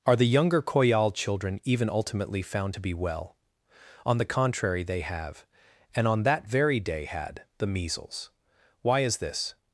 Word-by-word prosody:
Are 125 - +7
the 125 +1 +5
younger 150 +6 +5
Koyal 115 -7 +4
children 100 -1 -3
even 125 -3 +2
ultimately 105 -2 -2
found 95 +1 -4
to 105 - -9
be 95 -2 -3
well? 85 -2 -5 0.7
On 120 -1 +3
the 115 - 0
contrary, 120 -9 0
they 90 0 -4
have, 80 0 -8 0.5
and 115 - +2
on 110 -1 +2
that 140 +6 +3
very 130 +2 +3
day 80 -5 -5
had, - - -8 0.2
the 105 - -1
measles. 90 -5 -5 0.5
Why 125 +3 +3
is 120 -7 +2
this? - - -4
110 Hz, 165 wpm, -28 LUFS, 95-125 Hz, 0.7 s, Are